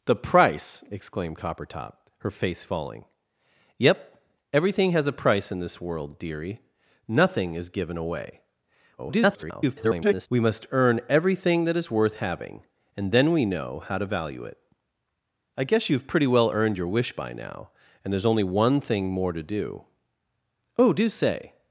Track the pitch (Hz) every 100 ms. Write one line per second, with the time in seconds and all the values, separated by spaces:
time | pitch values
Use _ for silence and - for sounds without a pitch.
0 | - 117 - 180 143 73 - - - 101
1 | - 104 85 78 90 78 76 78 55 _
2 | _ _ 104 - 101 87 - 87 71 57
3 | - _ _ _ _ _ _ _ 127 196
4 | - _ _ _ _ 143 185 208 190 170
5 | 143 - 139 101 - 92 87 - 87 82
6 | 73 73 85 76 85 110 _ _ _ _
7 | - 113 185 120 90 82 87 101 82 85
8 | 82 80 - - _ _ _ _ _ -
9 | 65 185 202 - 80 - 139 - 226 175
10 | 208 190 - 123 113 101 - 135 127 117
11 | - 147 185 190 180 170 165 170 165 110
12 | 107 - 101 82 50 50 _ _ _ -
13 | 98 117 147 170 107 87 62 71 - 95
14 | 98 98 78 64 57 - _ _ _ _
15 | _ _ _ _ _ - 135 226 - 135
16 | - 175 139 123 113 107 110 95 87 110
17 | 120 - 64 58 52 50 - _ _ _
18 | 95 98 113 110 92 95 113 143 143 107
19 | 95 92 92 82 76 104 69 50 - _
20 | _ _ _ _ _ _ _ - 247 165
21 | 226 - 123 80 - _ _